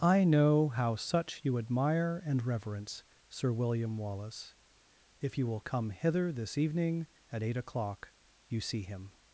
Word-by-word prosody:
"I 185 +3 +8
know 150 -2 +7
how 120 -3 0
such 170 +11 -1
you 130 -4 +1
admire 155 - +1
and 130 -5 0
reverence 105 -4 -4 0.2
Sir 130 -2 -1
William 115 -1 -1
Wallace. 105 +1 -8 0.7
If 140 0 -4
you 130 - +2
will 110 -2 -3
come 115 -1 -3
hither 165 - +1
this 115 -1 -6
evening, 165 +2 +1 0.2
at 110 -1 -4
eight 120 +3 -1
o'clock, 110 -5 -5 0.3
you 115 -2 -3
see 115 0 -3
him." 100 0 -11
125 Hz, 155 wpm, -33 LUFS, 110-155 Hz, 0.7 s, I